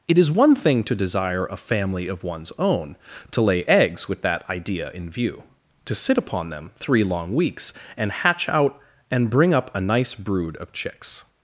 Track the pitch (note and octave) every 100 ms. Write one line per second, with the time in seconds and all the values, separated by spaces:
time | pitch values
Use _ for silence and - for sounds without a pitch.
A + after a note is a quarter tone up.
0 | - E3 D#3 F3 D4+ C#4 D#3 B2 G#2 G#2+
1 | F#2 G2 F#2 F2+ F#2 F#2+ - A2 G2 F#2
2 | F2+ F#2+ F2+ E2 D#2+ - F#3+ A2+ D2 -
3 | - - - - G#2+ F2+ - F#3+ G2+ F2+
4 | - F#2+ F#2+ E2+ - F#2 E2+ F2+ D2 F2+
5 | E2+ A#2+ A#2 - - _ _ _ - A2+
6 | - C4+ - F#2+ E2 D2+ E2 _ - A#2+
7 | G2 F2 E2+ B2 D#3+ - - - - -
8 | G#2 - F3 E3+ - D#3 C#3+ - _ _
9 | _ B2 A#2 B2 F3 C#3+ - G2 F#2+ A#2
10 | B2+ - G2+ F#2+ E2 D#2 - - - -
11 | - - _ _